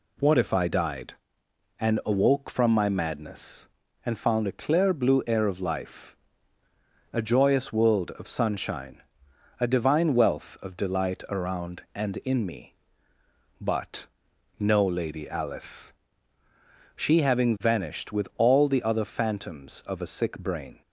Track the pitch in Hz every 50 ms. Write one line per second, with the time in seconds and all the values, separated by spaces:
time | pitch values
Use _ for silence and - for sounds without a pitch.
0 | _ _ _ - 139 147 156 135 107 - - 92 90 87 82 92 85 78 71 67
1 | 62 - - _ _ _ _ _ _ _ _ _ _ _ _ _ 110 113 110 107
2 | - 110 104 98 98 120 139 139 - - - - 123 113 113 110 104 104 98 92
3 | 82 80 78 73 76 76 - - - - - - - _ _ _ _ _ _ _
4 | _ 123 117 - - 120 113 113 107 98 - - - - 156 175 196 196 180 143
5 | 127 127 135 135 - - 113 110 107 104 92 90 92 87 78 71 60 - - -
6 | - - _ _ _ _ _ _ _ _ _ _ _ _ _ _ _ _ _ _
7 | _ _ - 117 110 107 120 127 139 139 139 135 - - - 110 113 113 110 98
8 | 87 - 73 - - - - - 117 107 104 98 - - 90 69 67 67 - -
9 | _ _ _ _ - _ _ _ _ _ _ _ 123 120 127 123 113 131 143 160
10 | 170 160 131 120 113 98 76 73 - - - - - 95 90 - 104 92 95 92
11 | 95 92 92 - - - 104 98 90 90 92 90 87 87 90 - - _ _ 101
12 | 107 101 95 101 - 127 131 127 107 90 73 64 - - _ _ _ _ _ _
13 | _ _ _ _ _ _ _ _ _ _ _ _ 104 98 87 67 - _ - -
14 | - _ _ _ _ _ _ _ _ _ _ _ 104 104 107 104 101 95 90 87
15 | 85 80 73 78 76 71 82 82 80 73 69 69 - - - - - - _ _
16 | _ _ _ _ _ _ _ _ _ _ _ _ _ _ _ _ - _ _ -
17 | - - 156 170 147 135 127 120 123 120 113 101 - 113 117 107 90 76 - -
18 | - - 107 104 101 - _ - 113 120 131 143 147 143 139 131 - 110 110 113
19 | 107 - - - 117 110 104 98 - 101 82 71 67 - - - - - 98 85
20 | 90 - - - 117 110 - - 90 95 87 78 69 64 58 - _ _